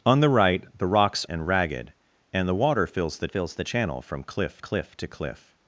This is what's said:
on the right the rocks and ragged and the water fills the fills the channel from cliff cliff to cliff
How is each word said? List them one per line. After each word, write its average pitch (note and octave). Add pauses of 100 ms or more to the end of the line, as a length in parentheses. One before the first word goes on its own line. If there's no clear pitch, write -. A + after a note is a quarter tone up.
on C3
the D3+
right G2 (140)
the G2
rocks G2+
and E2
ragged D#2+ (420)
and F#2
the F#2
water A#2
fills E2
the E2+
fills F2
the F2+
channel E2+
from C#2
cliff -
cliff -
to -
cliff - (140)